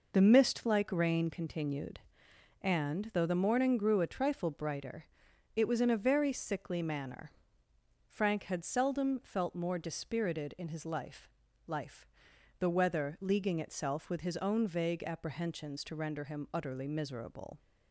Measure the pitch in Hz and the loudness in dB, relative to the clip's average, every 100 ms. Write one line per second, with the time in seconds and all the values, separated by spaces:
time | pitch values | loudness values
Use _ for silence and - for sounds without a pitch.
0 | _ 190 196 247 262 - 233 208 208 170 | _ 6 10 10 8 0 0 0 2 0
1 | 170 165 165 - 165 165 147 139 165 - | 2 2 0 -2 -6 -4 -4 -4 -6 -12
2 | - _ - - - _ 190 170 143 160 | -20 _ -20 -20 -20 _ 0 0 0 -2
3 | 220 175 165 175 196 240 262 247 208 208 | -2 -2 0 2 2 2 2 2 2 2
4 | 170 - 277 277 170 147 151 143 143 - | 0 0 -2 0 -4 -2 -4 -4 -8 -12
5 | - _ - _ _ - 220 233 240 220 | -16 _ -20 _ _ -2 0 2 2 2
6 | 226 285 294 262 - 190 - 175 160 147 | 2 2 2 -2 -6 -6 -2 -2 -2 -2
7 | 135 - - _ _ _ _ _ _ _ | -6 -10 -14 _ _ _ _ _ _ _
8 | _ - 208 208 - 180 - 247 262 269 | _ 0 0 0 -2 -4 -2 0 2 2
9 | 269 262 - 202 175 180 170 180 160 - | 0 -2 -2 -2 -2 -2 -2 -2 -4 -8
10 | - 226 208 156 147 - 170 156 165 156 | -4 -2 0 -2 -6 -6 -8 -8 -6 -6
11 | 135 - - _ _ _ - 151 131 - | -6 -16 -20 _ _ _ -6 -6 -6 -16
12 | - _ - - - _ 180 175 180 170 | -20 _ -20 -20 -20 _ 2 4 2 2
13 | 143 165 190 202 190 165 - - 143 147 | -2 -4 0 2 2 -2 -4 -4 -2 -2
14 | - 170 170 - 196 220 220 165 165 170 | -4 -4 -4 -2 0 0 0 0 -2 -2
15 | - 165 160 151 170 - 151 143 - 156 | -4 -6 -6 -4 -6 -4 -8 -8 -8 -6
16 | 156 147 147 147 143 170 147 131 139 151 | -4 -4 -6 -8 -4 -6 -4 -6 -4 -4
17 | 143 123 113 - - - _ _ _ | -4 -6 -8 -10 -12 -14 _ _ _